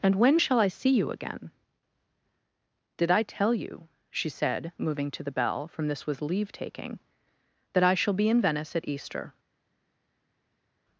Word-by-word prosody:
"And 195 -1 +4
when 255 +10 +6
shall 260 -7 +4
I 210 - +5
see 260 +8 +1
you 265 - +3
again?" - - -8 1.5
"Did 170 +1 +2
I 210 +5 +5
tell 210 +2 0
you," 170 -6 -8 0.2
she 160 - -2
said, 165 +3 -2
moving 145 -2 -2
to - - -8
the 140 - -5
bell, 130 +3 -1
from 155 -2 -5
this 145 -1 -4
was 150 -1 -4
leave 195 +7 -2
taking - - -9 0.7
"that 185 -1 +4
I 180 +1 +7
shall 205 +1 +2
be 210 +3 +2
in 235 +2 +5
Venice 155 -3 -1
at 165 - -2
Easter?" 140 -1 -6
180 Hz, 165 wpm, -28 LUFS, 150-210 Hz, 1.5 s, I